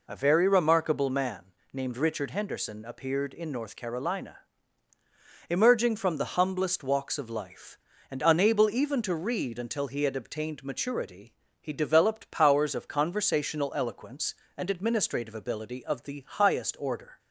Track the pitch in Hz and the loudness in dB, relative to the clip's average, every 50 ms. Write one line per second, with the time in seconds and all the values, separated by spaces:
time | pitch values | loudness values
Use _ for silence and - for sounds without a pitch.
0 | _ - 113 101 131 143 151 170 180 196 196 185 160 156 165 165 156 - 147 131 | _ -12 -8 0 2 4 4 4 4 4 4 4 4 4 4 4 4 0 0 0
1 | 139 135 131 139 135 127 104 95 90 95 _ _ _ _ - 131 131 127 117 120 | 0 0 0 0 0 -2 -4 -8 -14 -20 _ _ _ _ -6 -4 -4 -4 -2 0
2 | 147 160 151 - 147 131 123 190 214 170 127 107 - - 104 107 110 117 120 - | 0 0 0 -2 -6 -4 -2 -4 -4 -4 -4 -4 -4 -6 -8 -10 -10 -12 -12 -8
3 | 135 131 135 139 139 139 - 156 170 160 139 120 113 101 - - 123 117 120 127 | -4 -2 -2 -2 -2 -4 -6 -8 -6 -4 -4 -4 -6 -6 -10 -8 -8 -6 -4 -4
4 | 139 165 190 190 131 87 - - _ _ _ _ _ _ _ _ _ _ _ _ | -2 -2 -4 -4 -6 -10 -14 -18 _ _ _ _ _ _ _ _ _ _ _ _
5 | _ _ _ _ _ - - - - _ 170 180 214 240 247 196 226 240 220 202 | _ _ _ _ _ -20 -20 -20 -6 _ 2 6 6 6 6 6 4 0 0 0
6 | - 185 165 135 127 - - 180 185 190 185 180 185 175 - - - 131 139 139 | 0 -2 0 0 -2 -2 2 2 2 2 2 -2 -2 -2 -2 -4 0 0 0 0
7 | 139 - - - 127 110 117 110 98 90 - - - - - _ _ _ _ _ | 0 -4 -6 -6 -4 -4 -6 -6 -6 -8 -14 -18 -18 -18 -18 _ _ _ _ _
8 | _ _ 135 135 151 165 156 165 196 220 226 196 214 214 202 247 285 277 285 254 | _ _ -8 2 4 4 4 6 4 4 6 4 4 4 4 0 0 2 0 -2
9 | - 190 175 156 170 220 247 208 147 123 110 117 120 113 - 151 143 123 131 143 | 0 0 -2 -2 -2 -2 -2 -2 -2 -4 -4 -6 -6 -6 -4 -4 -4 -4 -2 0
10 | 147 139 127 135 113 - - 151 156 160 156 131 131 135 131 - - 254 254 175 | 0 0 0 -2 -6 -6 -6 -4 -4 -4 -6 -8 -8 -8 -6 -4 -4 -4 -2 -4
11 | 110 - 90 92 107 127 _ _ _ _ _ _ _ 156 147 131 151 123 151 160 | -4 -6 -8 -16 -18 -20 _ _ _ _ _ _ _ -8 -2 -2 0 6 6 6
12 | 180 214 220 - - _ - - 160 147 143 147 151 143 135 120 - - - 147 | 6 6 0 -2 -14 _ 2 4 6 6 6 6 2 0 -2 -6 -6 -2 0 0
13 | 151 170 175 208 196 - 170 151 139 - - 151 143 143 - 151 127 117 - - | 0 0 0 -2 0 2 0 0 0 -2 -2 -2 -4 -2 0 -2 -2 -2 -4 -8
14 | - 101 123 147 - - - _ _ _ _ - 180 175 190 165 185 226 240 220 | -14 -14 -8 -6 -6 -6 -6 _ _ _ _ -6 -4 -4 -4 -2 -2 0 0 0
15 | 175 - - 123 117 107 104 110 95 - 113 107 110 104 123 131 - 160 147 123 | 0 0 -2 -4 -4 -4 -8 -6 -4 -4 -4 -4 -4 -8 -8 -10 -4 -4 -6 -4
16 | _ - 143 143 - - - - 208 196 160 127 110 - - - 143 135 123 104 | _ -10 -10 -10 -12 -14 0 2 2 4 4 2 -4 -6 -6 -4 -4 -4 -4 -4
17 | - - - _ _ _ | -6 -18 -20 _ _ _